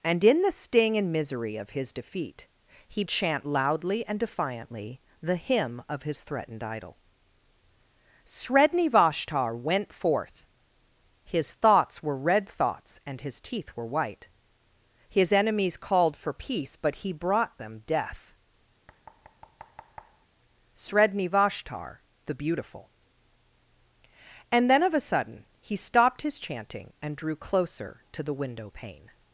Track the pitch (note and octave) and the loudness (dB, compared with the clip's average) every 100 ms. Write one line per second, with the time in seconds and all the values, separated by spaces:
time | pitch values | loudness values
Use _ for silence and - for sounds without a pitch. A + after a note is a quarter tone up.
0 | E3 E3+ G3+ D#4 G4 - - A#3+ A3 A3 | 0 6 6 6 2 0 4 4 4 2
1 | F#3 D#3+ C#3+ B2+ A2+ G#2+ G#2 C#3+ C3 - | 0 0 -2 -4 -4 -6 -6 -6 -6 -8
2 | - F#3+ C3 - - _ _ - _ - | -8 -8 -8 -10 -20 _ _ -20 _ -4
3 | G3 - F3 C#3+ D3 C#3+ C3+ D#3 F3 G#3+ | -2 0 0 -2 0 0 2 0 -2 -4
4 | - G#3 A3 - D3 A#2+ A#2 A#2 G#2+ B2+ | -4 -4 -4 -4 -4 -6 -10 -10 -10 -12
5 | _ _ D#3 F3+ - B3 C3 A#2+ - C#3+ | _ _ -4 -4 0 0 0 -6 -8 -8
6 | D3+ C#3+ - C3+ - A2+ A2 A2+ F2+ - | -6 -8 -6 -8 -8 -10 -8 -10 -12 -20
7 | _ _ _ _ _ _ _ _ _ _ | _ _ _ _ _ _ _ _ _ _
8 | _ _ - - - C4+ D4+ F4 E4 A#3 | _ _ -16 -8 2 4 6 4 4 6
9 | E3 D3+ - D3 A#2+ A#2 C3 F#3+ G3+ - | 4 2 -4 -2 -2 -2 0 -2 -2 -2
10 | F3 C3 - - _ _ _ _ _ _ | 0 0 -2 -16 _ _ _ _ _ _
11 | _ _ - E3+ D3 - A3 G3 C3+ - | _ _ -4 -2 -2 2 6 6 4 -6
12 | D3+ C3+ D3 G3+ G3 - C3 - - - | -6 -2 2 2 0 -2 -2 -2 -12 -12
13 | - F3+ C#3+ - - A#3 - - A#2 C#3+ | -10 -8 -6 -8 -6 -8 -8 -10 -4 -2
14 | A#2+ - - _ _ _ _ _ _ _ | -4 -8 -20 _ _ _ _ _ _ _
15 | _ G3 F3 G3 G#3+ G#3+ F#3 - - F#3 | _ 2 4 4 4 0 -2 -4 0 4
16 | E3+ D3 - - - A#3 C3+ - D#3 - | 4 2 -8 -6 -6 -4 -4 -2 -2 -2
17 | G3 D#3 F3 G#3 A#3 - A2 A2 - D#3 | -8 -4 0 0 0 -6 -14 -12 -2 -2
18 | A2+ - - _ _ _ _ _ - _ | -2 -10 -20 _ _ _ _ _ -20 _
19 | - _ - _ - _ - - _ - | -20 _ -20 _ -20 _ -20 -20 _ -20
20 | _ _ _ _ _ _ _ - - G3+ | _ _ _ _ _ _ _ -10 0 4
21 | G#3+ G3+ F3+ G3 G3+ - - G2+ D2 - | 4 4 0 4 2 0 -8 -10 -12 -16
22 | _ _ - C3+ D3 E3 - A2+ - _ | _ _ -10 -6 -2 -4 -6 -18 -20 _
23 | _ _ _ _ _ _ _ _ _ _ | _ _ _ _ _ _ _ _ _ _
24 | _ _ - - - A#3+ B3 C4+ F4+ D#4 | _ _ -20 -20 0 2 6 6 6 2
25 | - D3+ A2+ - - _ - G3+ - A#3+ | 2 0 -2 -12 -20 _ -6 -2 2 4
26 | A#3+ - D4+ - - B2+ G#2+ G2+ G2+ _ | 4 2 -6 -6 -8 -10 -8 -12 -12 _
27 | D3+ C#3+ D#3 D3+ - F#3+ F3 - G#2 - | -10 -6 -6 -6 0 0 0 -4 -10 -14
28 | _ - D3 C#3 C3+ A2+ G#2 - A2 D2 | _ -8 -6 -4 -6 -8 -14 -14 -14 -16
29 | G2 _ _ | -20 _ _